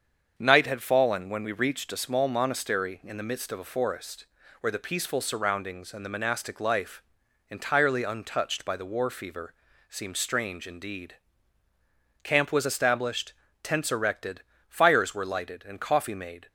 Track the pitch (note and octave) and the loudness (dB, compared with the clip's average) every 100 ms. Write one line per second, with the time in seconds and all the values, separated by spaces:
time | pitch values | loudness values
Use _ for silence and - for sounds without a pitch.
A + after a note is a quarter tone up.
0 | _ _ _ _ B2 C#3+ C#3 B2+ - C3 | _ _ _ _ 8 8 8 -4 4 6
1 | B2+ G2 F#2 G#2+ G#2+ G#2 C3 C#3 - G2 | 6 2 -2 -4 -4 0 0 -2 -6 -6
2 | - B2+ C3+ A#2+ C3 B2+ - G2+ F#2 F#2 | -2 0 2 2 0 -2 0 0 0 -6
3 | F#2 G#2 G#2+ B2 - G2 F2+ B2+ A#2+ F2 | -12 -8 -6 -6 -6 -8 -4 0 0 -2
4 | - - - _ - - A#2 G#2 - F3 | -10 -14 -18 _ -20 -4 -4 -4 -4 -4
5 | - C3+ - A2+ G#2 G2 F#2+ F2+ F2+ G#2 | -2 -2 -2 0 0 0 -4 -10 -12 -10
6 | G2 G2+ A2+ A#2 - - G#2+ A2+ F2 - | -6 -2 -2 -2 -4 -2 0 0 -2 -14
7 | _ _ _ _ _ G2+ - C#3+ D3 B2+ | _ _ _ _ _ -10 2 4 4 2
8 | G#2 A2+ G2+ B2+ - - - F#2 F#2 A2+ | -2 -6 -4 -2 -2 -4 -4 -4 -4 -2
9 | B2 - F#2+ E2+ E2 _ _ _ _ - | -2 -4 -10 -10 -12 _ _ _ _ -10
10 | G2+ F2 - B2 G#2+ F2 F2+ F2 G2 G2 | -6 -4 0 -2 -2 -8 -12 -10 -10 -10
11 | F2 - _ _ _ _ _ _ _ _ | -12 -18 _ _ _ _ _ _ _ _
12 | _ _ - D3 C#3+ D3 C3+ - B2+ A#2+ | _ _ 2 2 4 2 0 2 2 2
13 | B2 - - _ _ _ - D#3 - A#2+ | 0 -4 -8 _ _ _ -2 -2 0 0
14 | A2 G2 F#2+ F#2 _ _ _ - E3+ C3+ | 0 0 -8 -10 _ _ _ 6 8 8
15 | F#2+ G#2 F#2+ F#2 F2+ F2 G2+ G2+ - D3+ | 4 -2 -2 -2 -4 -12 -12 -12 2 2
16 | B2 G2 F2 E2+ - | 2 -8 -10 -12 -18